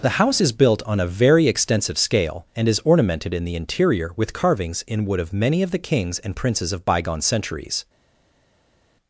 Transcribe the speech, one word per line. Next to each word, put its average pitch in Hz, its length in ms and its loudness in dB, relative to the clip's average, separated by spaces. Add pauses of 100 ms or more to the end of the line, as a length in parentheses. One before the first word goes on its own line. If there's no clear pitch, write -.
The 123 160 0
house 247 240 2
is 139 140 2
built 117 300 4
on 107 140 -2
a 90 80 2
very 127 400 4
extensive 107 520 0
scale, 85 480 -2 (100)
and 113 140 2
is 107 160 0
ornamented 101 480 2
in 87 100 -2
the 85 100 -4
interior 82 640 -2
with 110 160 -2
carvings 98 560 -2
in 107 160 -2
wood 95 160 0
of 85 140 -6
many 135 280 0
of 180 100 -2
the 185 60 -2
kings 95 420 -2
and 95 140 -8
princes 104 380 -4
of 90 140 -6
bygone 85 340 0
centuries. - 640 -4 (1300)